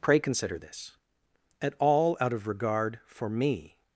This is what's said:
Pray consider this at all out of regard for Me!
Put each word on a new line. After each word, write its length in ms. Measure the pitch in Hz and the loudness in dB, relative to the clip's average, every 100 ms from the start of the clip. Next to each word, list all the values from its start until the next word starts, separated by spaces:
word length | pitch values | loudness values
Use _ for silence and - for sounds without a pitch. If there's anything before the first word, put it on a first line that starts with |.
Pray 180 | - 151 | 4 4
consider 380 | 147 123 101 82 | 2 -2 -4 -8
this 400 | 80 - - _ _ _ _ _ _ _ | -12 -16 -18 _ _ _ _ _ _ _
at 140 | 143 - | -6 2
all 400 | 143 147 165 170 | 4 4 2 2
out 140 | 123 | 0
of 140 | 117 104 | -2 -4
regard 520 | 101 113 110 110 113 | -2 0 0 -2 -4
for 240 | _ - 110 | _ -8 -4
Me! 480 | 113 143 104 73 _ _ | 0 0 -2 -8 _ _